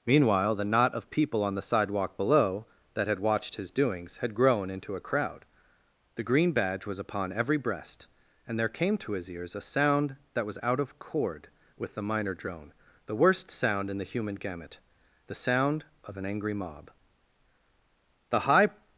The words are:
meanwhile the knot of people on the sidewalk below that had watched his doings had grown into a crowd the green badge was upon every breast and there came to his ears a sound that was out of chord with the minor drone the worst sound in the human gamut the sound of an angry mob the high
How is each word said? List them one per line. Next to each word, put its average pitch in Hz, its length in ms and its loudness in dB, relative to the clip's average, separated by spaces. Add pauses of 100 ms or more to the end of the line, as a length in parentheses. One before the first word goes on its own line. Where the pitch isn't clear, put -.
meanwhile 110 500 6
the 101 100 -2
knot 113 280 4
of - 160 -8
people 143 340 0
on 98 120 0
the 98 60 -2
sidewalk 101 580 0
below 107 480 2 (300)
that 101 120 0
had 101 120 0
watched 107 360 0
his 95 160 -8
doings 95 460 -2
had 113 180 -4
grown 117 340 2
into 95 260 -6
a 90 60 -6
crowd 107 440 -4 (720)
the 117 80 -6
green 147 280 4
badge 95 340 0
was 98 140 -4
upon 95 320 -4
every 117 260 0
breast 110 500 -6 (400)
and 113 120 -4
there 113 100 0
came 202 300 -2
to - 140 -6
his 92 180 -6
ears 87 240 -10
a 101 60 -6
sound 143 560 0 (160)
that 110 140 -2
was 101 160 -8
out 127 180 0
of - 180 -6
chord 92 500 -4 (280)
with - 180 -8
the 104 80 -4
minor 104 320 -2
drone 80 380 -10 (340)
the 110 80 -4
worst 180 360 4
sound 101 380 -2
in 98 100 -4
the 95 60 -4
human 104 300 -4
gamut 90 440 -10 (480)
the 101 80 -10
sound 139 500 0 (180)
of 98 140 -12
an 98 80 -6
angry 104 280 -2
mob 85 380 -8 (1400)
the 113 100 4
high 180 300 6 (260)